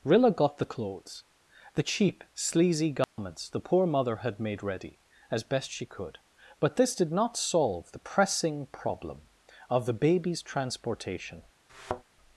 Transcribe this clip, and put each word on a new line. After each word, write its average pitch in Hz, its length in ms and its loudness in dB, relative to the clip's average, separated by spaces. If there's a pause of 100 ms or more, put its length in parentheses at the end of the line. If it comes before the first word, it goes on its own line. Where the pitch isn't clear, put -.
Rilla 214 280 6
got - 260 2
the - 80 0
clothes - 580 -8 (520)
the 151 80 0
cheap, - 400 0 (100)
sleazy 165 580 2
garments 110 580 -4
the 117 120 -4
poor 185 240 4
mother 131 320 0
had 110 220 -4
made 107 220 -4
ready 95 380 -6 (300)
as 113 140 -2
best - 280 -2
she - 140 -8
could. - 320 -12 (420)
But - 160 2
this 247 200 4
did 165 160 0
not 214 260 0
solve 113 540 0
the - 80 -16
pressing 156 680 0
problem 76 540 -6 (480)
of 123 160 2
the 120 80 0
baby's 170 480 2
transportation. 110 1000 -6 (920)